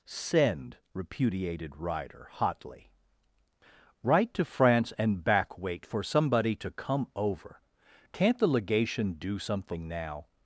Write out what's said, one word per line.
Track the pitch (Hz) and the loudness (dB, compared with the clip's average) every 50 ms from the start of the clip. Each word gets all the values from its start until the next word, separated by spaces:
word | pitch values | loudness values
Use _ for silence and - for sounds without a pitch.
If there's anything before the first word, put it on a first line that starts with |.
| _ | _
"Send!" | - - - - - - 165 147 120 87 73 65 123 120 _ _ _ _ | -14 -14 -12 -6 2 4 4 4 4 2 -2 -8 -12 -14 _ _ _ _
repudiated | 92 92 _ - - 135 117 92 95 92 87 85 80 82 78 69 | -8 -8 _ -2 0 0 0 2 0 -2 -4 -4 -6 -8 -10 -10
Ryder | 73 82 87 82 78 71 64 - 62 60 - | -6 -4 -4 -4 -4 -6 -8 -12 -18 -20 -18
hotly. | - - 117 92 80 _ - - - - - - _ _ _ _ _ _ _ _ _ _ _ _ _ _ _ - - - _ _ _ _ | -4 0 0 0 0 _ -12 -16 -16 -16 -20 -20 _ _ _ _ _ _ _ _ _ _ _ _ _ _ _ -20 -20 -20 _ _ _ _
"Write | - 117 139 180 233 226 _ | 2 4 4 4 4 0 _
to | - 165 | -4 -4
France | - - - 131 123 120 117 117 - - | -4 4 6 8 8 8 6 2 0 -2
and | - 110 110 101 90 82 | 0 0 0 0 0 2
back | 110 104 98 90 _ - - | 2 4 4 2 _ -8 -8
wait | 90 92 87 85 - | -6 -6 -6 -6 -8
for | - - 107 | -6 -6 -6
somebody | 95 - - 151 156 143 123 113 107 113 107 | -4 0 0 0 2 4 2 2 2 0 -2
to | - - 92 | -2 -6 -10
come | - - - - 135 143 123 - _ | -10 -10 -6 -4 -2 -2 -4 -6 _
over! | 101 104 104 95 82 - - - - _ _ _ _ _ _ - - _ _ | -4 -2 -2 -2 -4 -10 -20 -20 -20 _ _ _ _ _ _ -20 -20 _ _
Can't | - - 175 220 240 - | -4 0 2 2 2 2
the | 226 | 2
legation | 175 135 120 98 87 110 110 117 110 - - 110 98 87 | 2 2 2 2 2 2 2 2 2 0 -2 -2 -2 -2
do | 73 82 95 101 | -4 -4 -4 -4
something | 98 - - 107 98 92 - 87 82 82 | -4 -4 -4 -4 -4 -4 -6 -8 -8 -6
now?" | 80 85 85 80 78 76 73 - _ _ _ _ | -6 -6 -6 -6 -6 -8 -10 -12 _ _ _ _